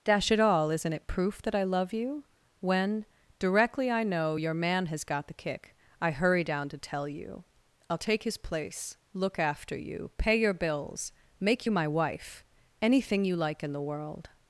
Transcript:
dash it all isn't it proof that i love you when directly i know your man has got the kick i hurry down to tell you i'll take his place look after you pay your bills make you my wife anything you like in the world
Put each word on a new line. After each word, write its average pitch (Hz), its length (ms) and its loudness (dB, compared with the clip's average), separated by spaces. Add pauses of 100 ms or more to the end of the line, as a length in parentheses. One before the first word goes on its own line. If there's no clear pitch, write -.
dash 208 280 4
it 214 80 6
all 170 320 6
isn't 160 220 0
it - 120 -6
proof - 380 0
that 220 100 -2
i 202 100 2
love 185 300 0
you 262 300 -4 (360)
when 196 460 0 (320)
directly 233 540 2
i 226 120 0
know 160 320 0
your 160 200 -2
man 175 320 0
has 156 180 -6
got 147 240 -4
the - 60 -16
kick - 400 -10 (260)
i 170 100 0
hurry 180 340 2
down 143 260 -2
to 143 80 -10
tell 143 300 -6
you - 360 -12 (460)
i'll 170 80 0
take 214 260 0
his 220 140 -4
place - 600 -6 (160)
look 190 280 -2
after 147 360 -2
you 151 400 -8
pay 220 200 2
your 220 160 2
bills 160 580 -4 (300)
make 226 260 2
you 226 80 0
my 165 160 2
wife 151 560 -2 (380)
anything 220 420 4
you 180 140 0
like 156 260 -2
in 147 80 -6
the 143 80 -4
world 151 480 -8 (220)